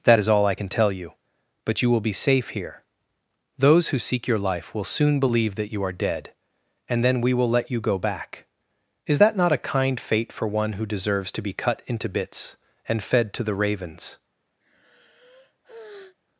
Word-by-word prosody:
That 115 -2 +8
is 105 0 +1
all 105 -1 +5
I 100 -2 +1
can 100 0 -7
tell 105 +1 +2
you. 90 -3 -9 0.5
But - - 0
you 120 - +3
will 115 -2 +3
be 105 0 -2
safe 130 +4 +3
here. - - -8 0.8
Those 155 +5 +6
who 135 - 0
seek 125 0 +1
your 115 -4 +2
life 95 -3 -4
will 105 -2 -3
soon 150 +2 +3
believe 115 -6 +1
that 105 +1 -5
you 100 -2 -3
are 95 -1 -2
dead, 90 - -4 0.6
and 120 -1 0
then 125 -1 +3
we 125 +1 +2
will 125 -1 +1
let 120 +2 0
you 120 -2 -2
go 105 -2 0
back. 90 - -6 0.6
Is 145 - +1
that 210 0 +6
not 175 -3 +3
a 145 - -1
kind 135 -2 0
fate 110 +1 -1
for 110 - -4
one 110 0 -2
who 110 +2 -5
deserves 100 -2 0
to 110 - -4
be 100 -2 -5
cut 120 +3 -2
into 115 -2 -4
bits - - -2 0.3
and 115 -2 -1
fed 115 -3 +1
to - - -2
the 105 -2 -3
ravens?" 95 -4 -3
110 Hz, 195 wpm, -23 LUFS, 100-125 Hz, 0.8 s, That